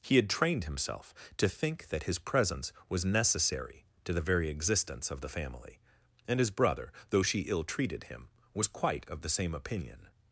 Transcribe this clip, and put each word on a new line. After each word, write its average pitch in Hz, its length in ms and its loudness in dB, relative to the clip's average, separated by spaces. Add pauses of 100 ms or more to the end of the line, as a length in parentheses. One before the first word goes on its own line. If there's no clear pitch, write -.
He - 140 2
had 113 140 8
trained 160 340 2
himself 65 500 -6 (240)
to 104 100 4
think 156 420 -2
that 76 160 -4
his - 140 -2
presence 87 540 0 (160)
was 90 160 0
necessary 92 800 0 (200)
to 85 100 -2
the 82 80 0
very 85 260 2
existence 76 640 -2
of 69 100 -6
the 69 80 -8
family; 65 540 -10 (480)
and 123 120 2
his 117 100 4
brother, 82 420 0 (180)
though 98 120 6
she 92 200 0
ill 85 220 0
treated - 400 -4
him, 62 240 -14 (260)
was 107 140 0
quite - 400 -2
of 78 140 -8
the 80 80 -6
same 85 240 0
opinion. 71 540 -6 (240)